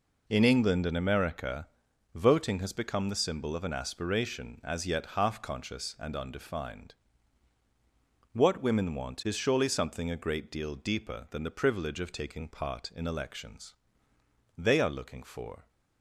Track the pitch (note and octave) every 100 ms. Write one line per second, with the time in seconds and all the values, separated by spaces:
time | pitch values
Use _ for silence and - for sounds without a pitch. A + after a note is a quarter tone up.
0 | _ _ _ G#2+ A#2+ B2+ G#2+ F2+ F2 E2+
1 | F#2 G2+ F2 - C2 C2+ - _ _ _
2 | _ E2 G#2+ D#3 C#3+ F#2+ F#2+ - A2+ G2+
3 | G2 G2 - D#2+ D2+ E2 F2+ C#2 B1+ -
4 | F2 G#2 A#2 - A#1+ A#1 - E2+ F#2 E2
5 | - - G#2 A2+ - C2 - B1+ - -
6 | D2+ D2 C2 C2+ - E2 B1+ G1+ - -
7 | _ _ _ _ _ _ _ _ _ _
8 | _ _ _ G#2+ D#3+ F#3+ B2 A2 F2+ C#2+
9 | C2 - G#2+ G2+ - C3 C3+ - E2 -
10 | E2+ E2+ D#2+ D#2 C2+ D2+ D2+ C#2+ G#2 G#2+
11 | - A1+ - D#2 D#2+ - C3+ G#2 D#2 D2+
12 | F2 - C#2+ D#2 D#2+ - C#2+ A#1+ - -
13 | E2+ D#2+ B1+ - - A1 - _ _ _
14 | _ _ _ _ _ - F2+ D3+ G2+ C2+
15 | B1+ B1+ - - - G1+ _ _ _ _